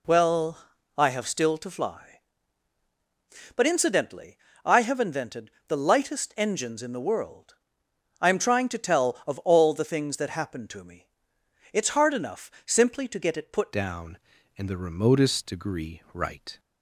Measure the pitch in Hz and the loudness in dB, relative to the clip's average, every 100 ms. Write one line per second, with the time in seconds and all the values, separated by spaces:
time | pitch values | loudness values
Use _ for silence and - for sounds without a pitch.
0 | - 170 165 165 160 165 - _ _ - | 4 4 4 0 -2 -8 -20 _ _ 0
1 | 143 127 120 - 156 156 196 175 117 85 | 2 0 -6 0 0 0 -8 -6 -6 -6
2 | - _ _ _ _ _ _ _ _ _ | -20 _ _ _ _ _ _ _ _ _
3 | _ _ _ - - - 262 349 330 185 | _ _ _ -20 -12 0 2 2 2 0
4 | 110 87 90 _ _ _ - 214 226 262 | -2 -12 -18 _ _ _ 4 4 4 -2
5 | 214 139 117 120 110 _ _ 147 147 254 | -2 -4 -6 -10 -14 _ _ -2 2 2
6 | 277 294 - - 214 180 123 113 123 123 | 2 -8 -8 -4 -4 -2 -6 -8 -8 -6
7 | 147 214 87 - _ _ _ _ _ _ | -4 -4 -4 -14 _ _ _ _ _ _
8 | _ _ 175 185 - 247 254 233 - 156 | _ _ 2 2 2 2 0 -6 0 2
9 | 127 - - 135 - 170 156 151 151 160 | 2 -2 -8 -6 4 6 6 2 -4 -4
10 | 147 135 147 160 147 139 104 101 90 87 | -6 -6 -6 -6 -8 -10 -14 -16 -16 -20
11 | _ _ _ _ _ _ _ 196 - 285 | _ _ _ _ _ _ _ -4 -2 2
12 | 302 277 123 90 - - - 220 240 262 | 2 2 -6 -10 -18 -20 -2 4 4 2
13 | 262 185 170 156 - - 202 202 196 87 | -8 -4 -4 -4 -6 -4 -2 -2 -4 -8
14 | 85 85 _ _ _ - 98 92 90 82 | -12 -18 _ _ _ -10 -6 -6 -6 2
15 | 110 135 135 - - 90 101 87 80 80 | 4 6 4 0 -8 -8 -6 -6 -6 -12
16 | _ 85 82 - - - _ _ | _ -6 -6 -6 -18 -20 _ _